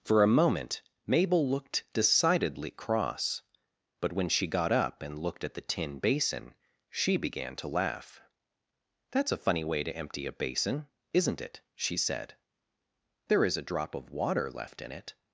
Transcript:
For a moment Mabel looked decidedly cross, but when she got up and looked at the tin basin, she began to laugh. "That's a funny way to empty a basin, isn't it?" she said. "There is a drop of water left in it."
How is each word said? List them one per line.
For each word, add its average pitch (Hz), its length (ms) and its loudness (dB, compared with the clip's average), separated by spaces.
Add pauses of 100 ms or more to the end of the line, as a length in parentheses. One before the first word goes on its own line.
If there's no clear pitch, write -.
For 107 200 6
a 104 40 8
moment 110 540 4 (240)
Mabel 165 420 4
looked 135 360 -4 (100)
decidedly 107 760 2
cross, - 720 -2 (580)
but 82 140 -2
when 90 160 0
she - 180 0
got 85 240 0
up 107 300 0
and 73 180 -8
looked 82 240 -4
at 76 100 -6
the - 80 -8
tin 71 380 -6
basin, 69 560 -2 (340)
she - 280 0
began 65 400 -4
to - 100 -8
laugh. 80 540 -2 (880)
"That's 277 200 0
a 90 60 0
funny 85 260 2
way 78 200 0
to - 120 -4
empty 76 320 -8
a 67 60 -4
basin, 101 560 -4 (240)
isn't 165 300 0
it?" - 200 -12 (120)
she - 240 -4
said. - 380 -4 (920)
"There 190 160 4
is 87 140 2
a 76 40 -4
drop 78 320 -4
of 69 160 -8
water 78 400 -2
left 60 320 -10
in 58 100 -10
it." 80 220 -12 (200)